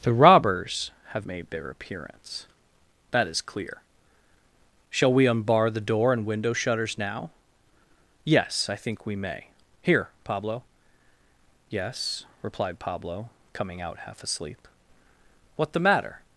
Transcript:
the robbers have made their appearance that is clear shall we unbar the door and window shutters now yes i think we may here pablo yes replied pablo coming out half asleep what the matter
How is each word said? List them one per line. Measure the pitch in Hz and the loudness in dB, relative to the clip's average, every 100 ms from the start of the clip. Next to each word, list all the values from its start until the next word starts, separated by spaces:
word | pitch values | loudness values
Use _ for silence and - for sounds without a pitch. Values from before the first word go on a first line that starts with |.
the | 131 | 2
robbers | 117 156 185 107 92 - - - _ - | 8 10 10 6 -2 -4 -8 -10 _ -8
have | 113 | -8
made | 98 90 82 | -6 -10 -8
their | 82 71 | -8 -10
appearance | - - 92 - - - - - _ _ _ _ _ _ | -14 -12 -12 -12 -18 -16 -16 -16 _ _ _ _ _ _
that | 123 95 | 0 0
is | - | -4
clear | - 104 - - _ _ _ _ _ _ _ _ _ _ _ | -8 -8 -8 -12 _ _ _ _ _ _ _ _ _ _ _
shall | - 135 | 2 4
we | 131 | 6
unbar | 131 117 107 113 113 | 4 4 2 2 2
the | 110 | -2
door | 104 107 120 | -2 2 2
and | 120 | 0
window | 104 107 117 | -2 -2 -2
shutters | 120 - 113 110 - | -2 -2 -2 -4 -4
now | 101 113 160 _ _ _ _ _ _ _ _ _ | -6 -6 -12 _ _ _ _ _ _ _ _ _
yes | - 147 - - - | 2 2 2 -6 -6
i | |
think | 101 123 107 | -6 -6 -8
we | - | -8
may | 101 95 62 - _ _ _ | -8 -6 -8 -14 _ _ _
here | - 147 - _ | 0 2 0 _
pablo | - 101 107 117 - _ _ _ _ _ _ _ _ _ _ | -6 -4 -4 -8 -10 _ _ _ _ _ _ _ _ _ _
yes | 107 95 127 - - - _ | -6 -6 -6 -8 -8 -12 _
replied | 104 - 95 87 | -12 -4 -6 -4
pablo | - 87 85 90 117 _ _ | -8 -6 -8 -10 -10 _ _
coming | - 98 87 | -8 -8 -6
out | 85 - | -10 -10
half | - 92 | -16 -12
asleep | - - 78 - - _ _ - _ _ _ _ _ | -10 -8 -10 -12 -20 _ _ -20 _ _ _ _ _
what | - 151 | -4 -2
the | 170 | 2
matter | 190 180 - - _ | 4 2 0 -14 _